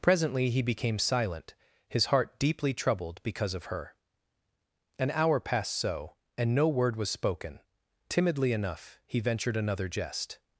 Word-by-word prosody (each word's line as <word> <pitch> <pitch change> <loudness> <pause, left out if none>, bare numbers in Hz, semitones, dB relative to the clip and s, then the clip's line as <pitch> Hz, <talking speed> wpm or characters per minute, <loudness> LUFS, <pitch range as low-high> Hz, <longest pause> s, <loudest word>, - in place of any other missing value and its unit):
Presently, 155 -8 +4
he 130 +2 +2
became 115 -2 0
silent, 105 -6 0 0.3
his - - +3
heart - - +2
deeply 145 -1 +1
troubled 90 -7 -2
because 105 -3 -2
of 90 -3 -7
her. - - -7 1.0
An 130 +2 +1
hour 155 +1 +4
passed - - -1
so, - - -2 0.2
and 120 0 +2
no 150 +3 +5
word 125 -6 +2
was 110 -3 -1
spoken, - - -3 0.5
timidly 145 -8 +2
enough, 95 -7 -5
he 120 - -2
ventured 115 0 0
another 100 -3 -1
jest. 90 - -4
120 Hz, 145 wpm, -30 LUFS, 105-135 Hz, 1.0 s, no